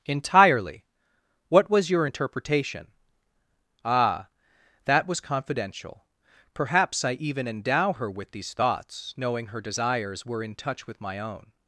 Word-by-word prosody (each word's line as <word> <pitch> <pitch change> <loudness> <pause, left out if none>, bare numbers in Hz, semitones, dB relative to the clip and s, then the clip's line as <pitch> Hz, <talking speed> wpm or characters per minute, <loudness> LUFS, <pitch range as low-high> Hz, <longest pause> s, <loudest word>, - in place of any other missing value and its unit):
"Entirely. 145 - +5 0.6
What 190 +4 +7
was 205 -4 +3
your 170 -3 +3
interpretation?" 145 0 -3 0.9
"Ah, - - +2 0.6
that - - +4
was 180 -2 -3
confidential. 135 -7 -6 0.5
Perhaps - - +2
I 125 - +1
even 140 -2 -5
endow 130 - +1
her 115 - -6
with 100 0 -12
these - - -10
thoughts, - - -2
knowing 120 -2 -4
her 115 +1 -9
desires 110 -2 -3
were 115 -2 -6
in 110 -1 -10
touch 135 +3 -7
with 115 - -15
my 100 -1 -8
own." 110 0 -11
125 Hz, 135 wpm, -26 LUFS, 110-150 Hz, 0.9 s, What